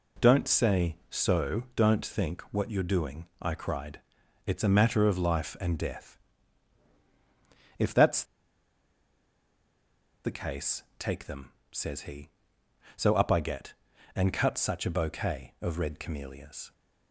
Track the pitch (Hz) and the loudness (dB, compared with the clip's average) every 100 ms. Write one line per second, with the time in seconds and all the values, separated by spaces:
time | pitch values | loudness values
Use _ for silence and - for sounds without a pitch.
0 | _ - 120 139 - - 113 95 87 - | _ 4 6 6 2 2 4 4 2 -2
1 | _ - - 90 69 95 123 - 110 110 | _ -4 0 2 2 -2 -4 2 4 4
2 | - - 82 87 - 104 101 98 90 95 | 0 -2 -2 -4 -4 -4 -2 -2 0 0
3 | 73 73 85 _ 87 80 - 73 73 - | 0 -6 -14 _ -6 -4 -4 -4 -6 -14
4 | _ _ _ _ - 87 101 98 113 110 | _ _ _ _ -6 0 4 6 6 4
5 | 104 92 85 82 78 - 90 82 76 64 | 2 2 0 0 -2 -4 -2 -2 -4 -6
6 | - - _ _ _ _ _ _ _ _ | -16 -20 _ _ _ _ _ _ _ _
7 | _ _ _ _ _ _ - - 107 - | _ _ _ _ _ _ -20 -4 0 6
8 | 156 - - _ _ _ _ _ _ _ | 4 4 -8 _ _ _ _ _ _ _
9 | _ _ _ _ _ _ _ _ _ _ | _ _ _ _ _ _ _ _ _ _
10 | _ _ 120 - 85 69 - - _ _ | _ _ -8 -6 -6 -6 -6 -8 _ _
11 | - 90 - 69 65 _ _ - 80 71 | -6 -6 -6 -10 -12 _ _ -8 -6 -8
12 | - 71 73 _ _ _ _ _ - - | -10 -12 -14 _ _ _ _ _ -20 -2
13 | 107 98 - 90 76 69 - - _ _ | 2 2 4 2 0 -6 -10 -20 _ _
14 | - - 95 - 135 - - 90 95 87 | -10 -2 0 2 -2 -2 -6 -4 -2 -2
15 | 80 - 92 69 65 _ 90 80 78 73 | -2 -2 -4 -4 -10 _ -6 -2 -4 -4
16 | - 73 67 69 73 - - _ _ _ | -8 -6 -8 -12 -16 -16 -18 _ _ _
17 | _ | _